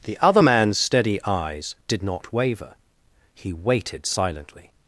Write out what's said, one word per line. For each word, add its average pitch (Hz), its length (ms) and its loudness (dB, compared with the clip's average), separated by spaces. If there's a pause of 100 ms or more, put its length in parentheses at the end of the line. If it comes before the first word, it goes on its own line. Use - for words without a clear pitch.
The 104 180 -10
other 196 200 6
man's 113 380 4
steady 113 480 0
eyes 78 500 -4 (120)
did 98 160 -2
not 92 280 -6
waver. 120 440 -4 (580)
He 92 200 -10
waited 90 520 -4
silently. 82 680 -6 (160)